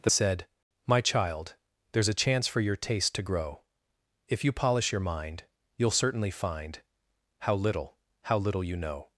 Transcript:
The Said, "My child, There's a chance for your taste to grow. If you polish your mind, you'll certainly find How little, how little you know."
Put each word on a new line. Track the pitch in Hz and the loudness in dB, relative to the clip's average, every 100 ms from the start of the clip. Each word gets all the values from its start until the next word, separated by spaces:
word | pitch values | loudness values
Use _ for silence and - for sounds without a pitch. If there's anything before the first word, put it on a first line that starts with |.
The | - | 4
Said, | - 101 92 - _ _ _ - | 4 2 0 -6 _ _ _ 4
"My | 123 | 4
child, | - 120 90 78 - - _ _ _ | 4 0 0 -4 -10 -16 _ _ _
There's | 113 104 | 0 2
a | |
chance | 107 139 131 - | 2 2 2 0
for | 120 | 0
your | 104 101 | 0 -2
taste | - 107 - - | -2 -2 0 -2
to | |
grow. | 98 90 78 - _ _ _ _ _ _ _ | -2 -2 -2 -10 _ _ _ _ _ _ _
If | 123 | -2
you | 139 | 0
polish | 127 131 123 - | 0 2 2 0
your | 104 | -2
mind, | 92 80 78 82 - _ _ - | -2 -4 -6 -12 -16 _ _ 0
you'll | 117 | 2
certainly | - 127 113 104 | 2 0 0 -4
find | - 95 78 78 - _ _ _ _ _ _ | -2 -4 -4 -8 -14 _ _ _ _ _ _
How | - 101 | 0 2
little, | 104 92 69 _ _ _ | 2 -2 -6 _ _ _
how | - 110 | -2 0
little | 98 95 | 2 -2
you | 87 87 | -4 -4
know." | 80 73 - | -6 -8 -10